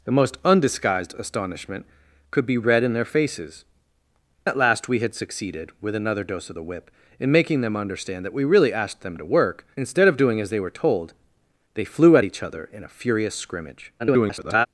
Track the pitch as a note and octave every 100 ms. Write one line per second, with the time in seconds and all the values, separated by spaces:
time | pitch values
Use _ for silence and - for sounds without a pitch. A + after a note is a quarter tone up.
0 | - C3+ B2+ - F3+ F#3+ C#3 - A2 F#2
1 | F2 - - A2+ F#2+ E2 - G2 - _
2 | _ _ _ - A#2+ B2 A2+ A#2 B2 A#2
3 | A#2 D#3 D3 - D#2 - _ _ _ _
4 | _ _ _ _ - C3 B2 A2 - A#2+
5 | A2+ - G2 - G2 D#2+ D#2 _ G#2 G#2+
6 | G#2+ G#2 F#2 F#2 - E2+ E2 F2 _ _
7 | _ _ C3 D#3 D#3+ D3 A#2 G#2 G2+ F#2
8 | - F#2 F#2+ C3+ C#3 G3+ C3 G#2 G2+ -
9 | F#2+ E2+ D#2 D#3+ G#2+ - _ - B2+ -
10 | G3 C3+ C3+ A2 G2+ G#2+ F#2 - D#3+ G2+
11 | E2 _ _ _ _ _ _ - G2 -
12 | E3 D#3 G2+ - F2 E2 - G#2 E2 -
13 | B2 A2 G#2+ - - F2 D#2 - - _
14 | A#2 B2+ G#2 - - A2 A#2+